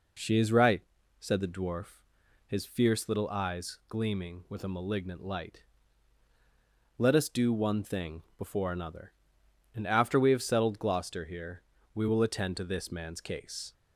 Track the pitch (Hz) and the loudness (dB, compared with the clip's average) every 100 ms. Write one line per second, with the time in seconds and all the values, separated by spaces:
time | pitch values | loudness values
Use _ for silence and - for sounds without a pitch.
0 | _ - - 110 110 117 120 95 _ _ | _ -12 2 2 6 6 6 4 _ _
1 | _ _ - 101 95 90 92 85 85 - | _ _ -2 0 0 -4 -4 -4 -8 -20
2 | _ _ _ _ _ 101 - - 120 110 | _ _ _ _ _ -6 -4 2 4 4
3 | - 107 104 101 92 87 - - _ 110 | 0 -2 -2 -2 -4 -4 -10 -14 _ -4
4 | 110 98 87 90 90 101 98 87 92 104 | -2 -2 -6 -12 -12 -8 -6 -6 -4 -4
5 | 90 85 95 92 82 - _ _ _ _ | -4 -10 -6 -6 -8 -16 _ _ _ _
6 | _ _ _ _ _ _ _ _ _ - | _ _ _ _ _ _ _ _ _ 2
7 | 120 151 - 123 120 113 107 104 98 98 | 4 4 2 0 2 2 0 0 -2 -4
8 | 82 82 - _ - 104 92 90 85 - | -4 -10 -16 _ -6 -2 -2 -4 -6 -12
9 | - _ _ _ _ _ _ 107 104 110 | -20 _ _ _ _ _ _ -8 0 2
10 | 117 139 135 127 - 117 113 101 107 90 | 4 4 6 4 2 2 2 0 0 0
11 | - 92 82 90 85 92 _ _ _ 107 | -2 -10 -8 -10 -10 -14 _ _ _ -2
12 | 110 110 113 - 95 92 92 92 - 85 | 2 2 2 0 -2 -2 -4 -4 -6 -8
13 | 80 82 - 78 - - - _ _ | -8 -10 -8 -8 -8 -12 -12 _ _